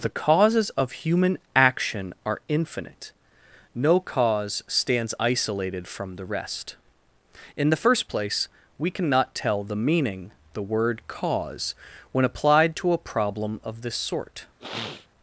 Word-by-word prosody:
The - - -1
causes 210 +7 +4
of 130 -2 -1
human 180 +3 +2 0.2
action 125 -8 +4
are 110 0 -2
infinite, 155 +2 -4 0.6
no 155 +9 +5
cause 110 - 0
stands 115 -3 +1
isolated 100 -6 -1
from 95 -2 -8
the 95 - -10
rest. 90 - -6 0.8
In 145 +1 +2
the 160 - +5
first 240 +7 +3
place 105 -1 -1 0.3
we 170 +6 -1
cannot 140 -9 +1
tell 100 -1 -1
the 105 0 -6
meaning 110 - 0 0.2
the 105 - -6
word 110 +3 -1
"cause" - - -3 0.4
when 130 - +3
applied 150 +5 +4
to 175 -1 +1
a - - +3
problem 105 -4 -3
of 110 +1 -10
this 120 -1 -4
sort. - - -5
120 Hz, 135 wpm, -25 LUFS, 105-160 Hz, 0.8 s, no